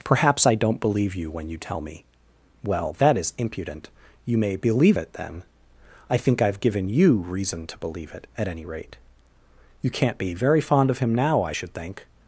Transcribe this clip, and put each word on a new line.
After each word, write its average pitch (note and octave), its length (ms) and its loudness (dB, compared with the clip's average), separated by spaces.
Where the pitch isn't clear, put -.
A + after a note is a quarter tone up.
"Perhaps C#3+ 440 2
I A#2 80 6
don't A2 240 0
believe G2+ 360 0
you E2 140 -6
when D#2+ 180 -8
you D#2+ 100 -8
tell E2 240 -8
me." D#2 240 -14
"Well; F2 360 -2
that C#3 180 4
is E2+ 200 -4
impudent! F2+ 520 -6
You A#2 120 0
may G#2 180 0
believe B2 440 4
it E2 180 -6
then. E2 280 -10
I B2 80 2
think B2 240 2
I've G2+ 200 2
given G2 280 0
you C#3 280 4
reason F2+ 500 -6
to - 100 -14
believe E2 360 -10
it, - 140 -16
at G#2+ 100 -2
any E2 180 -8
rate." D#2+ 320 -12
"You B2+ 100 -2
can't - 280 -2
be F#2 160 -4
very C#3 260 2
fond C3+ 300 4
of A#2+ 80 -2
him A#2 160 2
now, C3 280 2
I D#2+ 100 -4
should E2+ 240 -8
think." F2 340 -12